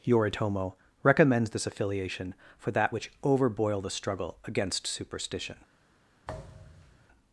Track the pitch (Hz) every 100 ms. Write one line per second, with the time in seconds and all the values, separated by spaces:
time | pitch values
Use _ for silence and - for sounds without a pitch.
0 | - 117 107 - 107 98 92 - _ _
1 | 139 135 147 117 110 107 - - 104 101
2 | 95 - 92 - - - - 107 107 107
3 | - _ 147 135 131 107 107 101 92 -
4 | - 95 85 - - 113 95 - - -
5 | - 85 - 92 - - - _ _ _
6 | _ _ - - - - - - - _
7 | _ _ _